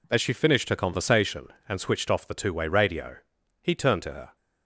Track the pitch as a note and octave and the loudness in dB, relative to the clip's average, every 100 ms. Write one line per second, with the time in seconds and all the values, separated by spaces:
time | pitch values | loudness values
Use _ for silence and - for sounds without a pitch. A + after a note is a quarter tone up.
0 | _ A#2 - A#2+ D#3 C3 - G#2 F#2+ F2+ | _ 0 0 2 4 4 2 0 0 -2
1 | - A2+ G2+ D#2 C2 - - F#2+ - G#2+ | 2 4 4 -4 -14 -20 -8 -8 -2 -4
2 | - F#2+ - E2 G#2 E2 D#2+ G2 G#2 D#2 | 0 -2 -2 -6 -4 -2 0 2 2 -2
3 | B1+ - _ _ _ _ - E3+ C#3 F#2+ | -10 -16 _ _ _ _ -6 0 0 0
4 | D#2 C#2 - _ _ _ | -4 -12 -16 _ _ _